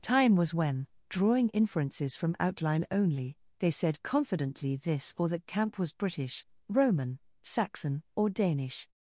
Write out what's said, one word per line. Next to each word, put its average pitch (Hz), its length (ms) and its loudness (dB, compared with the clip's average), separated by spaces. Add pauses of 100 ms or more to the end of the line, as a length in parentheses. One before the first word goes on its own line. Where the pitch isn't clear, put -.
Time 254 340 4
was 170 160 2
when, 143 360 -2 (220)
drawing 220 400 2
inferences 147 640 0
from 170 240 0
outline 160 500 0
only, 147 480 0 (200)
they 175 120 0
said 156 320 0
confidently 143 760 -2
this 151 400 -4
or 170 100 0
that 170 180 -4
camp 214 320 -4
was 175 140 -2
British, - 540 -6 (240)
Roman, 180 500 2 (220)
Saxon, - 600 -2 (120)
or 214 140 2
Danish. 151 600 -2 (180)